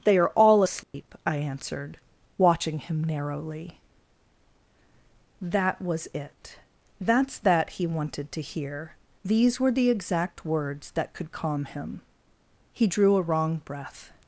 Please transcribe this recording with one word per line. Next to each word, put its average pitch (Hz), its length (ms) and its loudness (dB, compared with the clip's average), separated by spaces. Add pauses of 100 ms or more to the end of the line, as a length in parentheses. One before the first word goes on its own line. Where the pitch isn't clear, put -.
"They 202 140 6
are 170 120 4
all 220 340 6
asleep," - 540 -4 (120)
I 156 100 0
answered, 143 600 -6 (380)
watching 165 420 2
him 156 240 -4
narrowly. 156 760 -6 (1600)
That 185 400 0
was 170 320 -4
it. - 460 -12 (420)
That's 240 380 0
that 170 320 2
he 175 160 -4
wanted 151 460 -4
to 160 80 -6
hear; 147 560 -10 (280)
these 226 360 2
were 262 100 4
the 247 200 2
exact 185 540 -2
words 147 480 -4
that - 200 -4
could 156 200 -10
calm 147 320 -4
him. 151 360 -10 (720)
He 226 140 0
drew 196 300 4
a 185 60 2
wrong 160 420 -2
breath. - 480 -14 (140)